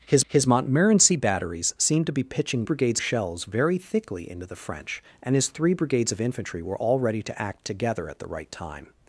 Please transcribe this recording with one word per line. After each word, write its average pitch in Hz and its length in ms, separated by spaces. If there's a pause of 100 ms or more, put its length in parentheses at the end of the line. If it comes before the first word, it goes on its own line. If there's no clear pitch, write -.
His 139 220
his 139 200
Montmorency 160 680
batteries 90 600
seemed 156 300
to 156 60
be 135 100
pitching 127 420
brigades 120 380
shells 92 460
very 139 320
thickly 175 540
into 90 160
the 90 80
French, - 480 (180)
and 127 140
his 135 140
three 170 240
brigades 139 380
of 101 100
infantry 107 420
were 92 140
all 120 220
ready 110 240
to - 180
act 101 240
together 104 440
at 71 100
the - 80
right 80 240
time. 73 360 (220)